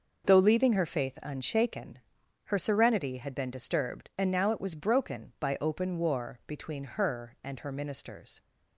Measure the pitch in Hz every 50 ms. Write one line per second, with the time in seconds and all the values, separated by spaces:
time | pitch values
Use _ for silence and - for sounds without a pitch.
0 | _ _ _ _ _ - 196 190 185 208 226 226 254 254 220 190 175 - - 160
1 | 135 131 - - - 143 139 135 127 - - 139 123 120 - 131 120 131 131 -
2 | _ _ _ _ _ _ _ _ _ - 208 190 - - 208 208 226 240 240 180
3 | 147 131 127 123 117 143 131 147 131 127 120 131 - - - 156 131 120 - -
4 | - - _ - 196 185 185 180 190 208 220 - - 190 165 151 - 208 233 269
5 | - - 131 110 - 113 _ _ - 139 139 - 135 160 151 - 185 185 180 165
6 | 170 165 143 123 120 127 135 - _ - 151 - - - 151 139 139 127 - -
7 | 202 160 123 120 120 117 - _ - 135 139 131 - 143 135 139 147 147 135 -
8 | - - 107 87 85 - - - _ _ _ _ _ _ _